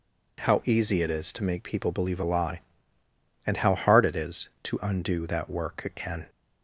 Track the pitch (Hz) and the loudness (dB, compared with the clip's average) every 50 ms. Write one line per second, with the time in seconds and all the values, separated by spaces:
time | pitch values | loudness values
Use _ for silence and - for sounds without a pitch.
0 | _ _ _ _ _ _ _ - - - 110 107 - - 113 113 110 107 107 87 | _ _ _ _ _ _ _ -4 2 2 2 2 2 2 2 2 2 2 2 2
1 | 82 80 80 78 78 - - - 107 92 90 87 - - - 101 - 87 87 - | 0 0 -2 -2 -2 -2 -2 0 -2 -2 -2 -2 -4 -6 -6 -2 -2 -2 -2 -2
2 | 92 92 92 90 90 85 87 87 85 78 - - _ _ _ _ _ _ _ _ | -2 -2 -2 -2 -2 0 0 0 0 -2 -6 -10 _ _ _ _ _ _ _ _
3 | _ _ _ _ _ _ _ _ - - 98 - - 104 95 - - - 107 120 | _ _ _ _ _ _ _ _ -4 -4 -2 0 2 2 2 2 6 6 8 8
4 | 117 85 78 85 78 82 87 - - - _ _ - - - - - 101 98 92 | 6 4 -2 -2 -4 0 -2 -2 -2 -2 _ _ -8 -6 -6 -4 -2 -2 -2 -2
5 | 87 - 90 82 82 82 90 82 - 78 87 85 80 80 - - - - - - | 0 0 -2 -2 -2 -2 -2 -4 -4 -4 -4 -4 -4 -4 -8 -8 -10 -10 -10 -8
6 | - 92 85 82 80 - _ _ _ _ _ _ | -8 -6 -6 -8 -8 -12 _ _ _ _ _ _